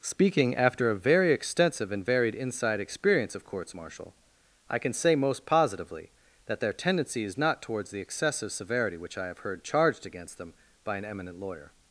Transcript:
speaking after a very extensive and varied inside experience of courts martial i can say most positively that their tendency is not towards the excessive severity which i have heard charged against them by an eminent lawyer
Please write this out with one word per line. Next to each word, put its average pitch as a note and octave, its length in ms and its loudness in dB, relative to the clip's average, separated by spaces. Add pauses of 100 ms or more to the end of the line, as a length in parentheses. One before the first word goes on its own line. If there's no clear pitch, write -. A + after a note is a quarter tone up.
speaking D3 520 4
after B2 340 4
a G#2+ 60 2
very D#3+ 360 4
extensive C#3+ 600 2
and G2+ 120 -4
varied A#2+ 300 2
inside A#2+ 460 -2
experience C3+ 560 0
of F#2+ 100 -10
courts F#2+ 320 -8
martial E2+ 400 -14 (560)
i A#2+ 80 -2
can B2 160 -2
say E3 220 4
most C#3 320 0
positively F#2 640 2 (340)
that A2 140 -4
their G#2+ 120 0
tendency D#3+ 520 -2
is G2 120 -6
not D3+ 280 0
towards G#2+ 260 -4
the G2+ 100 -8
excessive A2 520 -4
severity G#2+ 460 -2
which E2+ 200 -10
i F#2+ 80 -4
have F2+ 140 -10
heard F#2+ 240 -8
charged D3+ 420 2
against F2 320 -12
them E2+ 160 -12 (300)
by G2+ 140 -4
an G2 80 -6
eminent F#2 340 -10
lawyer F2 340 -10 (180)